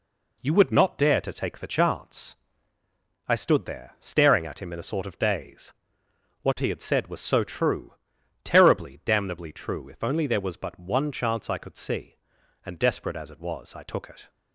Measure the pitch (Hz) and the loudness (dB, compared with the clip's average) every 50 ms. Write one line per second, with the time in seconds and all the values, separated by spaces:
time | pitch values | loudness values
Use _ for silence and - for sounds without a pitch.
0 | _ _ _ _ _ _ _ _ - 131 165 196 185 - 110 127 185 - - - | _ _ _ _ _ _ _ _ -4 2 4 4 4 6 6 4 4 4 2 2
1 | 143 151 135 95 - - 87 - - 90 - - - - - - 170 165 104 71 | 4 4 4 2 0 -4 -6 -4 -4 -4 -4 -8 -10 -4 0 2 2 2 2 -4
2 | - _ - - - - - _ _ _ _ _ _ _ _ _ _ _ _ _ | -8 _ -16 -16 -16 -16 -18 _ _ _ _ _ _ _ _ _ _ _ _ _
3 | _ _ _ _ _ - 120 113 - - 156 131 90 - 73 62 62 - - _ | _ _ _ _ _ -2 -2 -2 2 2 2 2 2 -4 -10 -10 -12 -18 -20 _
4 | - - - 151 143 147 123 90 80 78 78 - 98 85 85 85 82 - - 98 | -16 -2 2 4 6 6 6 4 2 -4 -8 -8 -8 -8 -8 -8 -6 -4 -4 -4
5 | 92 98 - _ 113 107 101 82 67 - - - - - _ _ _ _ _ _ | -4 -6 -4 _ 0 0 0 0 -4 -12 -16 -18 -18 -18 _ _ _ _ _ _
6 | _ _ _ _ _ _ _ _ _ 135 135 - 139 110 87 - - - 143 131 | _ _ _ _ _ _ _ _ _ -2 -2 0 -2 -2 -2 -4 -2 0 0 0
7 | 98 85 90 - - - - 120 107 - - - 165 156 107 73 64 - _ _ | 0 -4 -10 -8 -2 0 2 2 0 0 -4 -2 0 0 0 -2 -6 -14 _ _
8 | _ _ _ _ _ _ _ _ _ - - 185 185 165 113 - 85 71 69 - | _ _ _ _ _ _ _ _ _ 4 6 8 8 8 6 4 0 -14 -14 -8
9 | _ - 110 107 101 95 87 82 85 80 - - - - 98 80 65 67 - _ | _ 0 0 2 2 -2 -4 -6 -6 -10 -10 -10 -6 -4 -4 -4 -6 -10 -8 _
10 | - 120 143 165 156 123 117 104 95 95 85 - - 90 - - 87 90 104 131 | -2 -2 0 0 0 0 0 0 0 -2 -4 -4 -8 -8 -8 -10 -6 -2 0 0
11 | 151 147 131 - 123 113 113 110 - - 98 87 - - _ - - - 123 95 | 0 -2 -4 -2 -2 -2 -2 -2 -2 -4 -6 -6 -6 -12 _ -8 -4 -4 -4 -6
12 | 64 - _ _ _ _ _ _ _ _ _ _ _ 92 92 82 120 123 - - | -6 -12 _ _ _ _ _ _ _ _ _ _ _ -12 -4 0 0 0 0 0
13 | - 92 78 80 76 73 73 - 82 87 82 67 60 - - 78 76 - - 101 | -6 -6 -6 -6 -10 -10 -12 -8 -6 -6 -6 -6 -8 -14 -14 -14 -10 -8 -8 -8
14 | - - 80 - - _ _ _ _ _ | -8 -10 -20 -20 -20 _ _ _ _ _